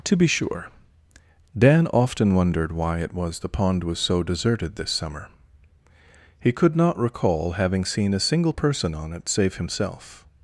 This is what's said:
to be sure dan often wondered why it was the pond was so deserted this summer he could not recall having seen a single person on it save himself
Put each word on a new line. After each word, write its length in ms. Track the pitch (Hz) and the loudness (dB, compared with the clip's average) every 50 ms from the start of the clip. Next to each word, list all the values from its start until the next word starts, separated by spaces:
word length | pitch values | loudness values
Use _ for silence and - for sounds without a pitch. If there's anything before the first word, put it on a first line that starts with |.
| - | 2
to 140 | - 208 | 2 2
be 100 | 175 175 | 4 4
sure 420 | 156 - - - - - 87 - - - - - _ _ _ _ _ _ - _ _ _ _ _ _ - | 2 2 -2 -4 -4 -6 -8 -10 -14 -20 -20 -20 _ _ _ _ _ _ -20 _ _ _ _ _ _ 0
dan 300 | 101 110 135 151 165 165 | 4 6 6 6 6 4
often 460 | - - 120 135 - - - 113 101 95 | 4 4 2 2 2 2 2 4 4 6
wondered 380 | 92 90 90 85 82 80 78 | 4 4 4 2 0 -2 -2
why 280 | 82 82 82 82 82 85 | -2 -2 -2 -2 -2 -2
it 140 | 82 - - | -4 -6 -6
was 260 | 90 87 82 80 - | -6 -6 -6 -6 -8
the 100 | - 92 | -8 -6
pond 340 | - - 101 92 92 90 82 | -2 0 0 2 0 0 -2
was 160 | 85 85 - | -2 -4 -4
so 240 | - - 92 87 82 | -2 0 0 0 0
deserted 520 | 90 90 82 - 117 117 107 92 80 - | -2 -4 0 0 0 0 0 -4 -6 -6
this 160 | - 82 - | -8 -8 -6
summer 380 | - - 85 78 73 73 - - - _ _ _ _ _ _ _ _ _ _ _ _ _ _ - - - - _ _ _ | -6 -6 -6 -8 -10 -12 -14 -16 -20 _ _ _ _ _ _ _ _ _ _ _ _ _ _ -20 -20 -20 -20 _ _ _
he 120 | - 123 | -2 -2
could 240 | 120 - 180 165 156 | 0 2 2 2 4
not 220 | 165 170 175 170 | 2 2 2 2
recall 560 | - 120 117 - - - 101 85 78 80 87 87 | 0 -4 -4 -2 0 0 0 2 0 -2 -4 -2
having 320 | - 95 90 95 92 90 | 0 0 0 0 0 -2
seen 280 | - - 113 101 98 98 | -2 -2 -2 0 0 0
a 60 | 98 | 0
single 340 | - - 156 165 170 165 | 0 0 0 0 0 0
person 420 | 147 - - 147 139 - - 87 78 | -2 0 -2 -2 -2 -2 -4 -4 -4
on 180 | 78 78 80 | -6 -10 -10
it 160 | 85 85 - - | -12 -10 -8 -4
save 280 | - - 98 92 - | 0 0 0 0 0
himself 720 | - 90 76 - - 104 92 - - - - - - _ - _ _ | -4 -8 -6 -4 -4 -6 -6 -6 -14 -20 -20 -20 -20 _ -20 _ _